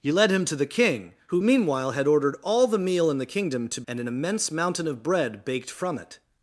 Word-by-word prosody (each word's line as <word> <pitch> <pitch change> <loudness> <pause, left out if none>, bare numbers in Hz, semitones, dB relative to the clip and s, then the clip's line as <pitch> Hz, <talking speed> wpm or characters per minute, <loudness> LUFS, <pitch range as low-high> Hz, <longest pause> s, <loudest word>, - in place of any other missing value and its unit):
He 145 - -1
led 210 +5 +5
him 190 -1 +2
to 160 - -1
the 145 -1 0
King, 125 - +1
who 175 0 0
meanwhile 175 - +2
had 140 0 -1
ordered 145 -2 +3
all 235 +6 +3
the 220 -2 +1
meal 180 -4 +2
in 140 - -1
the 130 - -3
Kingdom 135 -12 -3
to 125 +2 -6
and 120 0 -7
an 120 - -5
immense 170 - -2
mountain 170 +1 -1
of 130 -7 -5
bread 150 - -1
baked 130 0 -5
from 180 0 -4
it. - - -17
155 Hz, 245 wpm, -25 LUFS, 130-185 Hz, -, led